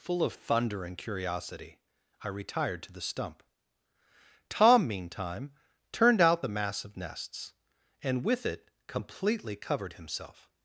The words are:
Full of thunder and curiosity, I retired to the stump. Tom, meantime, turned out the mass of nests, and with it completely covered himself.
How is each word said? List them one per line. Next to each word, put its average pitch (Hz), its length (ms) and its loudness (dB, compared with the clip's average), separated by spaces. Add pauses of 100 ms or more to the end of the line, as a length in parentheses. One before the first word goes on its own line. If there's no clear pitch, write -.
Full 180 220 0
of 127 100 0
thunder 113 500 0
and 90 140 -8
curiosity, 90 800 -6 (440)
I 107 60 -4
retired 98 520 -4
to - 100 -16
the 90 100 -12
stump. - 420 -8 (1040)
Tom, 226 380 8
meantime, 95 640 -6 (400)
turned 226 300 4
out 165 240 6
the 117 80 -4
mass 104 340 -4
of 104 140 -12
nests, - 560 -10 (500)
and 127 180 0
with 233 240 0
it 85 240 -4 (180)
completely 120 680 -2
covered 107 380 -4
himself. - 560 -12 (140)